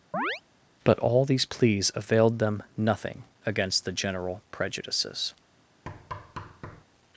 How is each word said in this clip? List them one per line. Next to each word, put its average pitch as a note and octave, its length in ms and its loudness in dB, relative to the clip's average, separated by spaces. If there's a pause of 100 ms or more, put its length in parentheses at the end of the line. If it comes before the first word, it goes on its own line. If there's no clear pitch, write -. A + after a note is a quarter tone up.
(840)
But A2 160 6
all B2 260 4
these C3+ 200 0
pleas G#2 480 2
availed A2+ 440 4
them G#2+ 260 0 (140)
nothing A2 460 -2 (220)
against G2+ 380 -2
the F#2+ 80 -4
general F#2 600 -4
prejudices. - 840 -6 (1800)